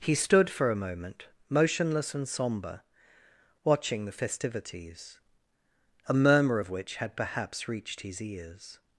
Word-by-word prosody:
He 155 Hz, -, +2 dB
stood 190 Hz, +4 st, +6 dB
for 130 Hz, -4 st, +1 dB
a -, -, -1 dB
moment 90 Hz, -2 st, -9 dB, 0.2 s
motionless 155 Hz, 0 st, +2 dB
and 140 Hz, -1 st, -4 dB
sombre, 115 Hz, -10 st, -4 dB, 0.8 s
watching 145 Hz, -8 st, +1 dB
the 100 Hz, -, -8 dB
festivities, 85 Hz, -3 st, -7 dB, 0.9 s
a -, -, +1 dB
murmur 140 Hz, -3 st, +6 dB
of 100 Hz, -3 st, -5 dB
which 95 Hz, 0 st, -7 dB
had -, -, -7 dB
perhaps -, -, -5 dB
reached 110 Hz, -4 st, -7 dB
his 95 Hz, 0 st, -10 dB
ears. 90 Hz, -4 st, -12 dB
115 Hz, 135 wpm, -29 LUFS, 95-145 Hz, 0.9 s, stood